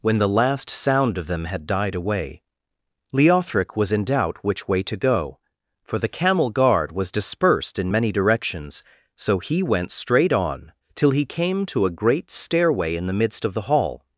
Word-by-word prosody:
When 110 0 +1
the 105 -1 +3
last 125 +7 +1
sound 135 -7 +2
of 85 - -8
them 85 -2 -4
had 80 -3 -7
died 100 0 -1
away, 100 +2 -4 0.7
Leothric 160 - +3
was 105 -1 0
in 105 -1 +1
doubt 135 +4 -1
which 100 -1 -3
way 95 -1 +1
to 105 +3 -5
go, 125 +3 -1 0.5
for - - -4
the - - -1
camel 180 -6 +1
guard 110 - +2
was 95 +1 -3
dispersed 105 -1 +1
in 95 0 -2
many 110 0 +1
directions, 95 -7 0 0.3
so 100 -3 +1
he 155 - -2
went 90 - -1
straight - - +3
on - - -2 0.2
till 145 -1 +4
he 145 +2 +1
came 180 +7 -2
to 100 - 0
a 95 - +1
great 115 - -1
stairway 165 - +2
in 85 +2 -4
the 95 - -4
midst 110 +3 -1
of - - -2
the - - -3
hall. - - -1
105 Hz, 185 wpm, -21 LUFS, 95-135 Hz, 0.7 s, till